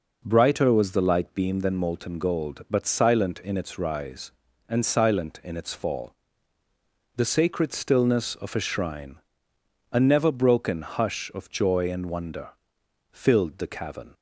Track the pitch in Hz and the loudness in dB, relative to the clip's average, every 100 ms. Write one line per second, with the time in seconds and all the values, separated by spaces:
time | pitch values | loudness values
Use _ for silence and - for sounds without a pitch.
0 | _ _ 104 113 131 143 131 110 98 95 | _ _ 2 6 6 4 4 4 2 2
1 | 92 87 87 - 92 95 95 92 87 85 | 2 2 0 -4 -2 0 -2 -2 -2 -4
2 | 87 85 90 85 76 71 - 101 - - | -8 -4 -2 -2 -4 -10 -4 -4 -4 2
3 | 117 117 92 - 98 95 87 - 85 73 | 4 4 0 -4 -6 -6 -6 -6 -4 -4
4 | 69 65 - _ _ _ _ 117 113 - | -8 -12 -18 _ _ _ _ -4 0 2
5 | 113 98 80 - 87 85 - - 85 67 | 2 2 -2 -10 -8 -8 -8 -6 -4 -4
6 | 60 _ _ _ _ _ _ _ _ _ | -8 _ _ _ _ _ _ _ _ _
7 | _ - 117 - 170 - 156 - - 131 | _ -4 0 2 0 0 -4 -4 2 4
8 | 123 120 - - 98 113 - - 85 76 | 4 2 -2 -8 -6 -4 -4 -4 -4 -6
9 | 69 69 _ _ _ _ _ _ _ 120 | -12 -18 _ _ _ _ _ _ _ 2
10 | 131 147 156 127 127 120 - 85 80 - | 4 4 2 4 4 4 2 -4 -6 -2
11 | 107 - - 98 - - 98 92 90 90 | -2 -2 -10 -12 -12 0 2 2 0 -4
12 | 87 85 85 78 - _ _ _ _ _ | -6 -6 -8 -10 -14 _ _ _ _ _
13 | _ - - 117 85 73 87 - 82 67 | _ 0 4 4 2 -4 -8 -8 -10 -12
14 | 57 _ | -18 _